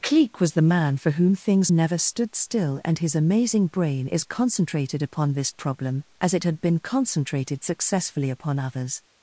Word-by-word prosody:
Cleek 295 -5 +3
was 175 -4 +2
the 165 - +2
man 160 -4 +3
for 160 +4 0
whom 180 +5 +3
things 195 -2 +2
never 165 0 +2
stood 235 +6 0
still, 160 - 0
and 165 -1 0
his 165 -1 -1
amazing 210 +5 +3
brain 150 -7 -2
is 160 +4 -1
concentrated 160 - -1
upon 145 0 -2
this 140 -2 -1
problem 135 0 -5 0.2
as 180 0 +2
it 180 - 0
had 165 -3 -1
been 170 -2 +1
concentrated 145 - -2
successfully 170 -5 0
upon 140 +2 -4
others. 130 0 -5
165 Hz, 175 wpm, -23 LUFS, 140-185 Hz, 0.2 s, Cleek